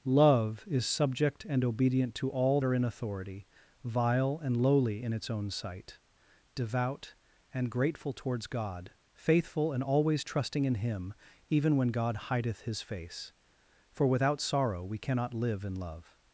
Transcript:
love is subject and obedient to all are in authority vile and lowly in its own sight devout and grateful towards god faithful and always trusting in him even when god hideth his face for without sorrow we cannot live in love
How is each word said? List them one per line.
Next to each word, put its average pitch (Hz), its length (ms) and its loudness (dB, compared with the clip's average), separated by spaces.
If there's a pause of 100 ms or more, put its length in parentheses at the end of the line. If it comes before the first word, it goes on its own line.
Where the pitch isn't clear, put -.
love 131 600 4
is 139 160 0
subject 139 640 -2
and 135 160 0
obedient 127 520 0
to 131 120 -4
all 135 360 2
are 127 120 2
in 123 80 2
authority 98 640 -6 (360)
vile 123 600 0
and 123 120 0
lowly 123 460 2
in 117 100 -4
its 113 200 -6
own 104 180 -4
sight - 480 -10 (560)
devout 123 600 -4 (360)
and 123 200 -2
grateful 139 420 0
towards 123 320 -4
god 98 460 -6 (220)
faithful 160 580 2
and 131 100 0
always 151 420 2
trusting 139 400 -2
in 131 120 2
him 101 400 -4 (340)
even 151 260 4
when 127 120 4
god 117 280 0
hideth 117 460 -4
his 110 200 -6
face - 520 -12 (580)
for 147 140 0
without 135 340 2
sorrow 113 440 0
we 104 160 -6
cannot 123 340 -2
live 113 300 -2
in 95 100 -4
love 82 420 -8 (180)